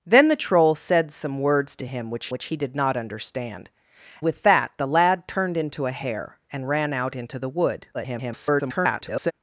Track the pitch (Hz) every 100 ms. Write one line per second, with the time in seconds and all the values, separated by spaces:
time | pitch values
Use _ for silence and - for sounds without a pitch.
0 | - 233 311 311 - 180 160 151 - 175
1 | 156 - 147 139 139 143 139 - 127 127
2 | 113 117 - 123 - 156 139 139 135 127
3 | 113 107 - 131 120 95 98 _ _ _
4 | - - 160 151 208 165 120 - 135 160
5 | 175 185 - 196 185 170 151 156 131 131
6 | 135 104 - _ _ 139 131 151 147 135
7 | 127 131 120 131 131 151 156 98 - 123
8 | 120 120 123 117 - 143 135 185 180 107
9 | - 110 165 _